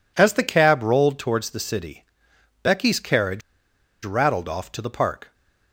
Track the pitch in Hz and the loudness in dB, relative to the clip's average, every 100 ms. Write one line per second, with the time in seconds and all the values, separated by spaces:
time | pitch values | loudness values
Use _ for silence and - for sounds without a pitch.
0 | _ - 208 233 - 165 156 147 110 127 | _ 2 4 4 0 4 4 4 2 4
1 | 143 139 - 113 - 110 - 107 85 - | 2 0 -4 -4 -4 -10 -6 -6 -8 -16
2 | _ _ _ _ _ _ - 190 240 - | _ _ _ _ _ _ -2 0 0 -2
3 | - 127 98 101 - _ _ _ _ _ | 0 0 0 -6 -14 _ _ _ _ _
4 | 104 104 147 101 82 85 - - 113 - | -6 -2 0 -2 -4 -8 -8 -10 -10 -2
5 | 110 - - _ _ _ _ | -2 -2 -18 _ _ _ _